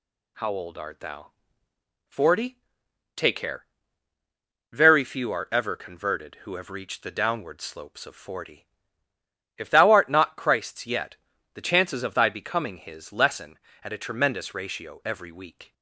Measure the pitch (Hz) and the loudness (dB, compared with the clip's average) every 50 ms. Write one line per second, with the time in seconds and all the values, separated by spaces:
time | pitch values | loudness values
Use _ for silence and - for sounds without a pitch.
0 | _ _ _ _ _ _ _ - 113 110 101 95 87 85 85 87 78 78 78 _ | _ _ _ _ _ _ _ -6 -4 -4 -4 -4 -6 -8 -10 -10 -12 -12 -12 _
1 | - 80 76 73 76 - _ _ _ _ _ _ _ _ _ _ _ _ _ _ | -12 -10 -10 -12 -16 -20 _ _ _ _ _ _ _ _ _ _ _ _ _ _
2 | _ _ _ - 139 160 175 202 240 254 _ _ _ _ _ _ _ _ _ _ | _ _ _ 2 4 4 4 4 0 -8 _ _ _ _ _ _ _ _ _ _
3 | _ _ _ - 160 135 - - - 80 65 - _ _ _ _ _ _ _ _ | _ _ _ 0 2 2 2 0 -6 -8 -8 -10 _ _ _ _ _ _ _ _
4 | _ _ _ _ _ _ _ _ _ _ _ _ _ _ - 117 156 160 160 147 | _ _ _ _ _ _ _ _ _ _ _ _ _ _ 0 6 6 8 8 6
5 | 131 - - 135 127 110 95 85 - _ - 120 113 104 90 - - - 90 85 | 2 -2 -6 -4 -4 -2 -4 -4 -4 _ -2 -2 -2 -2 -8 -8 -10 -16 -14 -6
6 | - 101 95 82 78 73 - - - 107 92 90 90 - 95 98 95 - - - | -2 -2 -2 -2 -6 -14 -18 -16 -10 -10 -10 -10 -10 -10 -12 -12 -10 -10 -12 -10
7 | - 95 82 107 104 113 117 113 92 80 76 - - - - 85 73 73 _ - | -10 -8 -4 -2 0 0 -2 -4 -8 -14 -14 -12 -14 -14 -12 -14 -16 -16 _ -18
8 | - - - - - - 95 90 82 78 78 - _ _ _ _ _ _ _ _ | -18 -18 -18 -16 -12 -10 -8 -8 -10 -10 -16 -20 _ _ _ _ _ _ _ _
9 | _ _ _ _ _ _ _ _ _ _ _ - 110 - - 156 170 208 220 202 | _ _ _ _ _ _ _ _ _ _ _ -14 -4 4 8 8 10 10 8 6
10 | - - 135 156 151 - _ - - 156 135 117 - - - - - 117 120 107 | 6 4 4 4 4 2 _ -4 0 2 2 2 0 -10 -14 -14 -6 -4 -4 -4
11 | 71 - - _ _ _ _ _ _ _ _ 107 - - 175 180 190 185 - 123 | -4 -8 -14 _ _ _ _ _ _ _ _ -10 -4 2 2 2 2 2 -2 -4
12 | 123 110 - 123 117 110 101 107 - - - 175 151 117 92 87 - 85 80 80 | -4 -2 2 2 2 2 2 -4 -12 -4 -4 -4 -4 -4 -10 -12 -16 -16 -16 -14
13 | - - 104 107 131 139 - - 85 73 78 _ _ _ _ _ - 104 107 101 | -16 -10 2 2 2 2 2 -4 -14 -16 -18 _ _ _ _ _ -12 -12 -10 -10
14 | - - 113 117 143 139 117 92 85 - - 95 95 95 - - 82 78 73 - | -8 -8 -2 0 0 0 0 -4 -10 -8 -10 -10 -8 -8 -10 -12 -12 -14 -16 -10
15 | _ 107 110 - 90 85 82 90 95 85 _ _ - _ _ _ | _ -8 -8 -8 -10 -16 -14 -14 -16 -16 _ _ -20 _ _ _